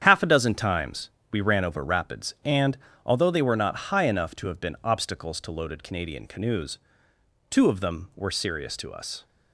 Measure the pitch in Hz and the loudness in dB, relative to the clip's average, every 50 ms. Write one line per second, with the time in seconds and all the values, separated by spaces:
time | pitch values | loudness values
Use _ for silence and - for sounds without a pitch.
0 | - 196 196 - - 165 156 139 120 120 104 - 113 101 90 82 73 60 - - | 8 8 6 6 6 6 6 6 6 2 0 0 0 0 2 0 -2 -4 -8 -12
1 | - - _ _ _ _ - 104 95 104 104 98 92 87 80 80 69 71 90 87 | -14 -14 _ _ _ _ -4 0 2 4 2 2 2 0 -2 -4 -2 0 0 0
2 | 82 _ - - - - - _ _ 147 143 139 139 135 131 - - - - _ | 0 _ -10 -10 -10 -12 -12 _ _ 0 2 2 2 2 0 -4 -12 -20 -20 _
3 | _ - 123 123 170 180 170 165 139 127 117 107 104 92 - - - - 196 196 | _ 0 2 4 4 2 4 2 2 2 2 2 2 0 -2 -4 -6 -2 0 2
4 | 180 127 101 92 82 80 - - - 95 85 85 - 85 - - - 117 113 - | 2 2 2 0 -2 -4 -6 -8 -8 -8 -6 -6 -6 -8 -8 -6 -2 -2 -2 -2
5 | - - 92 - - 82 80 - - - 82 80 82 76 80 80 - - 92 87 | -2 -8 -8 -8 -8 -8 -8 -8 -10 -8 -8 -6 -6 -6 -8 -10 -10 -8 -8 -6
6 | 87 82 73 62 53 - - 87 101 120 117 92 73 67 - _ _ _ _ _ | -6 -6 -8 -10 -12 -12 -10 -4 -2 -2 -2 -2 -4 -6 -12 _ _ _ _ _
7 | _ _ _ _ _ _ _ _ _ _ - 269 262 170 110 92 98 87 85 82 | _ _ _ _ _ _ _ _ _ _ 4 6 6 6 4 2 -2 -2 -2 -4
8 | 92 - _ - 98 95 - - - 95 82 76 67 - - - - 60 50 50 | -10 -14 _ -6 -4 -4 -4 -2 -4 -4 -4 -4 -8 -8 -10 -10 -10 -12 -12 -12
9 | - - - - - _ _ _ _ _ | -10 -12 -12 -12 -14 _ _ _ _ _